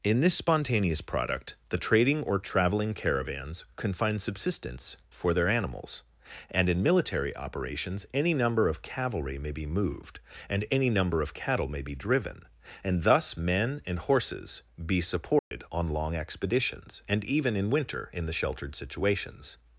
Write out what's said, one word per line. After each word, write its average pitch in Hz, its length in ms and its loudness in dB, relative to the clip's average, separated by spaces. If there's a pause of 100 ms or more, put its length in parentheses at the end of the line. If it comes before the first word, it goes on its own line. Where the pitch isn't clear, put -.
In 110 180 4
this 175 120 6
spontaneous 117 640 2
product, - 580 -4 (120)
the 107 80 0
trading 127 460 4
or 98 160 0
traveling 104 560 2
caravans 69 680 -4 (100)
can 101 180 -2
find 107 260 0
subsistence - 760 -2 (140)
for - 200 0
their 87 160 4
animals; 95 540 -2 (480)
and 92 200 2
in 87 120 4
military 107 540 2
operations 69 760 -4
any 160 220 2
number 117 340 4
of 80 140 0
cavalry 85 560 -4
may 73 140 -4
be 73 160 -4
moved, 85 520 -2 (300)
and 101 220 0
any 135 180 4
number 90 320 2
of 73 140 -4
cattle 117 320 -2
may 71 160 -4
be 71 100 -8
driven, 87 520 -2 (380)
and 92 200 0
thus 127 340 4
men 98 480 0
and 90 140 -2
horses - 640 0 (200)
be 90 180 2
supported 85 680 0
on 85 220 -2
long 78 240 -2
expeditions, - 920 -4
and 104 200 0
even 131 280 0
in 98 140 0
winter 120 460 -2
in 85 100 -4
the 80 140 -2
sheltered 69 360 -4
situations. - 840 -4 (200)